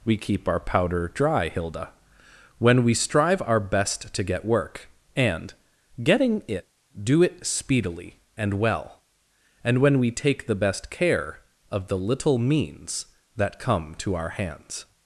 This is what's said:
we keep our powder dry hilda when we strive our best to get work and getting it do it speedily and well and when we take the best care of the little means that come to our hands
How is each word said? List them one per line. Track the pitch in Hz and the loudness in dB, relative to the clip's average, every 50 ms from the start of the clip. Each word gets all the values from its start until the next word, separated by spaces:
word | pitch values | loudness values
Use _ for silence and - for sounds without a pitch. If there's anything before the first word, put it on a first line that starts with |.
| - | 0
we | 113 113 | 0 -2
keep | 107 - - 101 92 - | 0 0 -2 -2 -2 0
our | 92 85 87 | -2 -2 -2
powder | - - - 98 90 87 87 87 85 | -2 0 0 0 2 2 0 -2 -4
dry | 85 - - 139 156 160 120 87 78 | -4 -2 0 0 0 2 0 -2 -2
hilda | - 95 85 82 78 80 - - - _ _ _ _ - - - - - - _ _ | -4 -4 -6 -6 -8 -10 -12 -12 -14 _ _ _ _ -20 -20 -20 -20 -20 -20 _ _
when | _ 113 120 123 127 120 | _ 4 6 6 6 6
we | 120 117 | 4 2
strive | - - - - 151 151 170 190 185 | 2 0 2 2 2 4 4 2 0
our | - - 113 110 | 2 2 2 2
best | 101 95 - 98 98 - - - - 104 - | 2 2 0 0 0 0 -4 -8 -10 -8 -6
to | - 101 | -6 -2
get | 90 92 82 - | -2 -4 -4 0
work | 107 117 104 78 - - - - - _ _ _ _ _ | 0 0 0 0 -2 -12 -18 -18 -18 _ _ _ _ _
and | 143 131 110 85 82 87 95 - _ _ _ _ _ _ _ - - | 0 0 0 0 -2 -6 -12 -18 _ _ _ _ _ _ _ -12 -2
getting | 117 143 190 254 277 247 220 214 - | 2 2 4 4 4 2 2 -2 -2
it | - 107 92 - _ _ _ _ _ _ 107 | -6 -6 -6 -6 _ _ _ _ _ _ -6
do | 101 113 139 165 175 | 0 2 4 4 4
it | - - - - | 4 2 -6 -6
speedily | - - - - - 135 123 98 90 85 85 87 90 - _ _ _ _ | -4 -4 -4 -2 0 0 0 0 -2 -8 -8 -14 -16 -20 _ _ _ _
and | - 107 101 98 | -4 -2 -2 0
well | 98 110 113 98 78 - - - _ _ _ _ _ _ _ _ _ _ _ _ _ - | 0 0 0 0 -2 -6 -12 -18 _ _ _ _ _ _ _ _ _ _ _ _ _ -2
and | 120 123 127 | 0 4 4
when | 135 143 143 131 | 4 4 4 4
we | 123 117 | 2 0
take | 117 - - 143 131 - - | -2 0 0 0 0 0 -2
the | - 107 | -4 -2
best | 95 104 98 92 - - - | 0 0 -2 -2 -4 -10 -14
care | - - 180 175 131 82 71 76 - - _ _ _ _ _ _ | -4 -2 0 2 2 0 -2 -6 -12 -16 _ _ _ _ _ _
of | - 101 92 | -6 -6 -4
the | - 98 | -2 -4
little | 92 92 104 131 139 - 160 135 | -2 0 -2 -2 0 2 0 2
means | 117 117 131 156 151 101 71 69 - 80 - - - - _ _ _ _ _ _ | 2 2 2 2 0 0 -4 -8 -16 -12 -10 -10 -10 -10 _ _ _ _ _ _
that | - 101 92 - - | -4 -4 -4 -4 -6
come | - 127 113 87 78 78 82 | -2 0 0 0 -2 -6 -12
to | - - 107 92 | -8 -6 -4 -4
our | 85 82 85 | -4 -4 -6
hands | - - 101 82 73 - - - - - - _ _ _ _ | -6 -6 -6 -8 -8 -12 -16 -14 -14 -14 -16 _ _ _ _